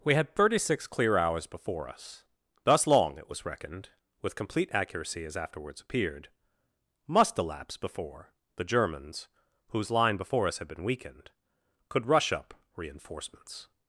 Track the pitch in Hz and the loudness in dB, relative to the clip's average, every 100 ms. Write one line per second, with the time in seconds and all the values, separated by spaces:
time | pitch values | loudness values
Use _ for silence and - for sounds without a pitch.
0 | 151 143 151 - 208 220 - 151 - - | 4 2 2 4 4 4 0 -2 -2 0
1 | 113 98 85 82 - 87 - 85 65 - | 4 4 4 0 -4 -10 -6 -6 -8 -12
2 | - - _ _ _ _ - 147 - 139 | -18 -20 _ _ _ _ 4 4 8 6
3 | 80 71 - - 85 73 73 90 - _ | 6 -2 -10 -8 -8 -10 -10 -12 -12 _
4 | _ _ 98 - 107 160 185 101 95 85 | _ _ -8 -4 -4 -2 0 0 -2 -6
5 | 78 85 80 85 80 - 76 71 - 127 | -6 -8 -6 -6 -6 -8 -12 -14 -4 -2
6 | 90 73 - _ _ _ _ _ _ _ | -2 -4 -18 _ _ _ _ _ _ _
7 | - 185 220 - 85 73 65 - 95 - | 0 4 4 2 -4 -6 -12 -10 -8 -8
8 | 78 69 - _ _ - 87 120 98 73 | -10 -12 -20 _ _ -8 0 2 2 -2
9 | 71 - - _ _ _ _ 113 104 117 | -12 -14 -16 _ _ _ _ -6 0 4
10 | 113 101 - 127 92 - 78 76 95 127 | 4 2 -2 0 0 -2 -10 -6 -4 -4
11 | - 65 - _ _ _ _ _ _ 135 | -8 -18 -20 _ _ _ _ _ _ -4
12 | 117 151 - 78 - - _ - 78 73 | 4 2 4 -4 -6 -20 _ -12 -10 -12
13 | - 78 - - - - - _ | -12 -12 -12 -16 -18 -18 -18 _